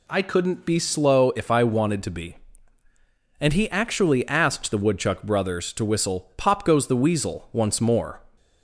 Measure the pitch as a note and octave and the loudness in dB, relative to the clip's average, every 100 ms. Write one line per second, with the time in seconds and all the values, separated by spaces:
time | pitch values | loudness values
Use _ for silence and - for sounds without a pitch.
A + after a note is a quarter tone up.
0 | - F3+ G3 F#3 F3+ F3+ - E3+ - - | -2 -4 0 0 0 -2 -2 -2 -2 0
1 | C#3+ C3+ B2+ A2+ - A#2 A#2+ A2 G#2+ G#2 | 4 6 4 2 0 2 4 2 0 -2
2 | F#2+ F2 E2 - - - _ _ _ _ | -6 -8 -12 -16 -20 -20 _ _ _ _
3 | _ _ _ _ D3 D#3 G#3+ F#3 A#3 - | _ _ _ _ 0 0 0 -2 -4 0
4 | F#3 B2+ - D3 D3+ - - G#2+ G#2 F#2+ | 2 2 0 0 0 -2 -4 0 0 0
5 | G#2 F#2 G2+ G#2 F#2+ F2 - - G#2+ G#2 | -2 -4 -2 -2 0 -6 -8 -4 -2 0
6 | G2+ F#2 - - G3+ G3+ - D3+ - B2+ | -2 -4 -8 -4 0 0 2 2 2 2
7 | D3 E3 G2 D2+ - A#2 G#2+ - A#2 A#2 | 2 0 -4 -8 -6 -2 -2 0 0 0
8 | D2+ - - _ _ _ | -2 -12 -20 _ _ _